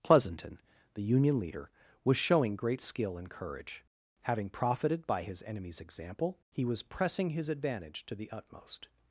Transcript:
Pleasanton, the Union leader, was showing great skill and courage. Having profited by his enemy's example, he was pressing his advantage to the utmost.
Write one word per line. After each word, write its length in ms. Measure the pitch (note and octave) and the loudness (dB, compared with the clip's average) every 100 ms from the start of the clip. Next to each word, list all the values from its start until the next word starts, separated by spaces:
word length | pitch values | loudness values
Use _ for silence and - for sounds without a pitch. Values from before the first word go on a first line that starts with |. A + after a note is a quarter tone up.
Pleasanton, 560 | - D#3 G2 E2+ D2+ - _ _ _ | 10 8 8 -4 -10 -14 _ _ _
the 100 | - | -6
Union 360 | G#2 B2+ C#3+ C3+ | 4 6 6 2
leader, 300 | F2 - - _ _ _ | -2 -8 -12 _ _ _
was 140 | B2 C3 | 2 2
showing 380 | - E3+ A2+ | 4 4 4
great 260 | G2+ A#2 C3 | 0 -2 0
skill 360 | - - G#2 F2 | 0 0 -2 -4
and 120 | F2+ | -10
courage. 540 | - F2 C2+ - - _ _ _ _ | -8 -8 -8 -12 -16 _ _ _ _
Having 280 | - A#2 G2 | -2 -2 -2
profited 580 | - B2 B2 D3+ E3 D#3+ | 0 0 2 0 -2 -2
by 160 | G2 | -2
his 180 | F2 F#2 | -2 -8
enemy's 380 | - G#2+ F2+ E2+ | -8 -8 -6 -6
example, 580 | E2 - E2+ F#2+ E3+ G3 _ | -6 -10 -10 -4 -4 -4 _
he 140 | - | -2
was 180 | A#2+ A2+ | 0 -2
pressing 480 | - - F3+ - F#3 | -4 -2 0 2 0
his 180 | D#3 D3+ | -2 -4
advantage 560 | D3 C#3+ A2+ D#2+ - | -2 -2 -4 -8 -12
to 100 | - | -10
the 140 | G2+ G#2+ | -10 -8
utmost. 580 | A2 - - - - - _ _ | -10 -12 -18 -14 -14 -14 _ _